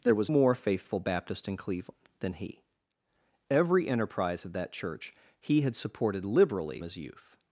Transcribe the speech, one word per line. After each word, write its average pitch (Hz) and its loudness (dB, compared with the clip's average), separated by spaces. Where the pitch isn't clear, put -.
There - 6
was 185 0
more 139 4
faithful 98 -2
Baptist 90 -4
in 98 -4
Cleveland - -10
than 185 -4
he. - -12
Every 175 4
enterprise 101 0
of 87 -10
that 90 -6
church - -10
he 147 2
had 135 0
supported 98 -2
liberally 98 2
his 85 -10
youth. - -16